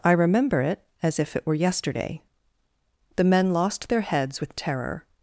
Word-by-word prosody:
I 175 - +6
remember 175 - +4
it 140 - -1 0.2
as 160 -1 0
if 155 0 -2
it - - -3
were 155 - +1
yesterday. 160 -3 -1 0.9
The 185 - +3
men 185 0 +5
lost 175 +4 -1
their 235 -2 +2
heads 140 -8 -2
with 150 -2 -8
terror. 135 -6 -5
170 Hz, 170 wpm, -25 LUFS, 150-185 Hz, 0.9 s, I